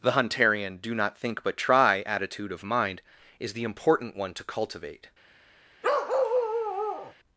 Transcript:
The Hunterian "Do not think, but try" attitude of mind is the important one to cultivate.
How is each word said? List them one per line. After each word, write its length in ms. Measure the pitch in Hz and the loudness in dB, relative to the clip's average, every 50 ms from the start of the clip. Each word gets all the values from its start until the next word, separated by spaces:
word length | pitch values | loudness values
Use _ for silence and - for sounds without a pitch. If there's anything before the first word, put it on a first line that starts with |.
| - | 2
The 100 | 127 120 | 4 4
Hunterian 680 | 135 123 107 - 135 120 110 107 104 101 95 95 90 | 4 2 2 2 4 4 4 4 2 -2 -6 -8 -8
"Do 140 | 92 113 117 | -8 -4 0
not 200 | 113 104 104 - | 0 0 0 -2
think, 280 | - - 120 110 - - | -2 -4 -4 -4 -2 -2
but 140 | 98 - | -2 -2
try" 460 | - - - 127 131 131 110 98 95 104 | 0 4 6 6 8 8 6 4 2 0
attitude 480 | - 107 98 95 - - - 104 98 92 | -4 -4 -4 -4 -6 -6 -8 -8 -8 -8
of 100 | 85 98 | -10 -4
mind 380 | 101 117 123 110 98 92 - _ _ _ _ - - _ | -2 0 0 0 0 -4 -10 _ _ _ _ -20 -20 _
is 140 | _ - 107 | _ -8 -8
the 120 | 101 117 117 | -6 -4 -6
important 520 | 113 104 - - 156 160 - 120 113 - | -6 -6 0 4 4 4 4 2 -8 -6
one 180 | 98 98 92 87 | -6 -6 -6 -6
to 100 | - - | -10 -12
cultivate. 640 | - - 120 110 - - 85 78 73 76 - - - _ _ _ _ _ _ _ _ _ _ _ _ _ _ - - 587 523 392 - 494 523 508 440 480 494 466 427 440 466 440 415 381 392 427 427 370 285 - - - _ _ _ _ | -8 -4 -4 -4 -4 -6 -10 -10 -12 -12 -14 -20 -20 _ _ _ _ _ _ _ _ _ _ _ _ _ _ -2 -2 0 0 -2 -2 0 0 0 2 2 0 0 0 -2 -2 -4 -4 -4 -4 -4 -4 -6 -8 -12 -16 -20 _ _ _ _